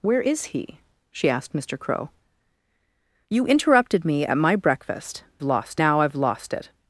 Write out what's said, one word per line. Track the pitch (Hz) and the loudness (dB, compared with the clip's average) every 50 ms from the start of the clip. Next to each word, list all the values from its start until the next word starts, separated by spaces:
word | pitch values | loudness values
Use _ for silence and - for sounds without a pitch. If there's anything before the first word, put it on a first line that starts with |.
"Where | - 202 240 254 | 0 2 0 2
is | - 269 302 302 - | 2 0 -2 -2 -4
he?" | - - - - - - _ _ _ _ _ _ _ | -6 -6 -8 -8 -8 -14 _ _ _ _ _ _ _
she | _ - - 143 | _ -2 0 0
asked | 123 127 - - - | 0 0 -4 -6 -8
Mister | 151 - - 139 | -6 -6 -6 -10
Crow. | 131 - - 131 - - 156 _ _ _ _ _ _ _ _ _ _ _ _ _ _ _ _ _ _ _ _ _ _ _ _ | -8 -4 -4 -4 -4 -6 -10 _ _ _ _ _ _ _ _ _ _ _ _ _ _ _ _ _ _ _ _ _ _ _ _
"You | 208 240 254 | -2 0 2
interrupted | 233 277 302 - 311 277 247 247 _ - 180 165 | 2 2 2 4 6 6 6 6 _ 0 0 2
me | 165 147 143 147 | 0 0 0 0
at | - 131 | 0 0
my | 143 156 160 202 | 2 2 2 2
breakfast | 202 - 156 131 - - - - - - - - - - _ _ _ | 2 2 2 0 0 -2 -8 -8 -8 -8 -14 -16 -16 -18 _ _ _
lost | 143 139 131 113 - - - - | -2 -2 0 -2 -2 -4 -2 0
now | 160 151 147 151 | 2 4 4 2
I've | 151 147 143 | 2 0 0
lost | 139 139 123 104 - - - - | -2 -2 -2 -2 -4 -6 -8 -8
it." | - - - _ _ _ | -8 -8 -14 _ _ _